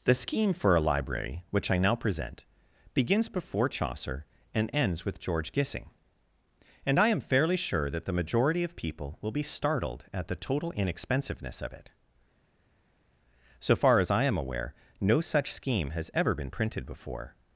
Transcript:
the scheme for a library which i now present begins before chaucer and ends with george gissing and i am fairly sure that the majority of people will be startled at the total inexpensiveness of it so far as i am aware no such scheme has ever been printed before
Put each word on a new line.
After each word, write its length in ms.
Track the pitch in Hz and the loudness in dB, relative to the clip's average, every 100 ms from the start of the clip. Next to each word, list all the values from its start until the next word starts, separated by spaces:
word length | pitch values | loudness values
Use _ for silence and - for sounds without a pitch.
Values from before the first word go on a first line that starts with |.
the 120 | - | 4
scheme 380 | 127 - 208 214 | 2 2 0 0
for 220 | 170 101 | 2 4
a 60 | 85 | 4
library 600 | 78 71 67 60 53 76 - | 4 0 -2 -4 -4 -8 -2
which 180 | 98 - | -2 2
i 80 | 90 | 2
now 180 | 95 | 4
present 500 | 117 110 82 60 - - _ _ _ - | 2 0 -2 -6 -10 -20 _ _ _ -4
begins 340 | - 120 202 226 | -2 2 2 0
before 400 | 185 - 98 131 | -4 -4 0 0
chaucer 560 | - 65 60 - 67 - _ _ | 0 -4 -4 -6 -6 -10 _ _
and 200 | 113 107 | -2 0
ends 320 | 147 117 87 | 0 0 0
with 140 | 101 - | -4 -6
george 320 | - 82 78 | -2 -2 0
gissing 380 | - 139 - - _ _ _ _ _ _ _ _ _ - | -2 -2 -4 -10 _ _ _ _ _ _ _ _ _ 0
and 120 | 139 | 4
i 100 | 220 | 4
am 120 | 185 | 2
fairly 380 | - 131 160 180 | 2 2 4 0
sure 320 | - 85 71 | 0 0 0
that 160 | 82 - | -2 -2
the 80 | |
majority 500 | 90 80 117 139 170 | -2 2 2 2 0
of 120 | 175 - | -4 -4
people 420 | 80 76 73 - | -6 -4 -10 -6
will 120 | 107 | -4
be 100 | 131 | -4
startled 640 | 147 - 143 147 78 60 - | -4 -2 -2 0 -2 -6 -8
at 140 | 98 87 | -8 -4
the 120 | 90 | -6
total 320 | - 143 170 | -2 -2 -2
inexpensiveness 880 | - 92 - - 135 - 73 64 - | -2 -2 -2 -2 -2 -2 -6 -8 -8
of 140 | - | -8
it 160 | 64 - _ _ _ _ _ _ _ _ _ _ _ _ _ _ _ _ - | -10 -18 _ _ _ _ _ _ _ _ _ _ _ _ _ _ _ _ -10
so 160 | - | 2
far 260 | 117 135 117 | 4 6 6
as 100 | 90 | 4
i 140 | 101 | 2
am 120 | 139 92 | 2 0
aware 380 | 65 60 60 - _ _ | -2 -4 -6 -10 _ _
no 220 | 98 131 | 2 2
such 320 | - 151 139 | 2 0 -2
scheme 380 | - - 110 71 | -6 -2 -2 -2
has 180 | 82 78 | -4 -4
ever 200 | - 160 | -2 0
been 160 | 73 67 | 0 -4
printed 340 | - 110 90 | -2 -2 -2
before 520 | 67 - - 58 58 _ _ | -8 -10 -8 -8 -10 _ _